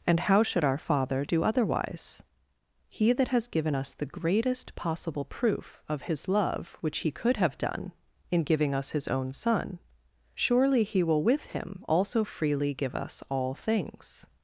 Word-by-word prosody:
And 170 -1 +4
how 200 +2 +6
should 180 -7 0
our 135 -1 +2
Father 135 -3 0
do 165 +2 +1
otherwise? 225 +1 -1 0.7
He 220 +2 +3
that 255 +1 +2
has 240 -2 +1
given 155 -7 0
us 135 0 -2
the 150 - -5
greatest 220 - -1
possible 160 -3 -3
proof 235 -4 -2
of 150 -2 -3
His 160 -4 -3
love 200 0 0
which 155 -2 -1
He 160 - 0
could 240 - +1
have 175 -9 +1
done, 185 - -4 0.4
in 170 -2 +3
giving 150 -2 +2
us 135 0 -2
His 150 -3 +2
own 130 0 -1
Son, 205 0 -1 0.5
surely 255 -1 +4
He 195 -3 +1
will 160 -2 +2
with 270 +6 +2
Him 190 +1 -7
also 200 +8 +3
freely 145 -7 -1
give 135 -2 -4
us - - -4
all 130 -1 -1
things." 220 +9 -3
165 Hz, 170 wpm, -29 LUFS, 145-220 Hz, 0.7 s, how